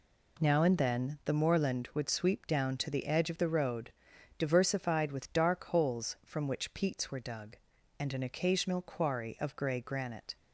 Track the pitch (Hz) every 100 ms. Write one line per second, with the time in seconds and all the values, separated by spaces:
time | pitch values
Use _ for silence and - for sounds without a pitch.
0 | _ _ _ - 156 147 170 175 131 120
1 | 127 147 - 151 156 170 143 127 123 151
2 | 147 - 180 196 - 147 131 131 - 143
3 | - 156 160 165 170 160 135 117 117 _
4 | _ - - _ 156 175 190 196 - 160
5 | 151 139 - - 165 180 - 175 147 117
6 | 110 - - 156 143 131 - - 196 -
7 | - 131 120 113 107 - _ _ _ _
8 | 143 131 127 - 185 185 - 180 - -
9 | 156 123 113 - 143 - 139 127 - 135
10 | 127 113 - - _